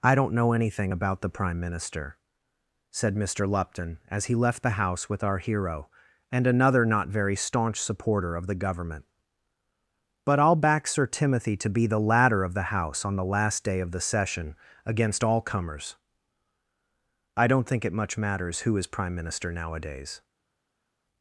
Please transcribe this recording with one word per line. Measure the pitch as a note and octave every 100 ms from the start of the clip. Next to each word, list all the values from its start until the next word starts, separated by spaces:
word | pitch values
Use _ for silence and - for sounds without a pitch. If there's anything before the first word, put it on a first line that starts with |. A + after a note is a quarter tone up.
"I | B2+
don't | C3 C3
know | A#2 A#2
anything | A#2 A2+ - F#2+
about | F2+ G2 F#2+
the | G2
Prime | - F#2+ E2+
Minister," | F2 E2+ - E2 D2 - _ _ _ _ _ _ _
said | - A2 G2+
Mister | G2 - G2
Lupton | G2+ F2+ - E2+ E2 _
as | G2+ -
he |
left | A#2 A#2+ -
the | B2 G#2
House | F#2+ F2+ -
with | G2+
our | G2+ F#2+
hero | - G#2 F#2 D#2 - _ _ _ _
and | B2+ B2+
another | B2 C3 C3
not | A2+ G#2+ D#2
very | G#2 G2
staunch | G2 - B2+ A2+ G#2
supporter | - G#2 - G#2 F2 E2+
of | F2+
the |
Government, | F#2 F#2+ F2 E2+ D#2 - _ _ _ _ _ _ _ _ _ _ _
"but | - C#3+
I'll | D3+
back | E3+ D3+ D3+ -
Sir | -
Timothy | C3+ - C#3+ B2 A2+ G2+
to | A2
be | G2+
the | A2+ G#2+
Ladder | G#2+ A#2+ B2+ G#2
of | F#2
the | F#2+ F2+
House | G2+ E2 C#2+
on | G2+ G2
the |
last | F#2 G2+ G#2+ -
day | - F#2
of | F2+
the | F2
Session, | - A2 G2 - D#2 - - -
against | - A2 A2 -
all | A2+ A2+
comers. | - G2+ E2+ D2 - - _ _ _ _ _ _ _ _ _ _ _ _ _
I | - A#2+
don't | C3+ A#2
think | A2+
it | A#2
much | G2 G#2 -
matters | G#2 F#2+ F2 E2
who | A#2+ G#2
is | F2+
Prime | - F#2 F2
Minister | E2 - F2
nowadays." | E2+ E2 D#2+ D#2+ C2+ C2+ - _ _ _ _ _ _ _ _ _ _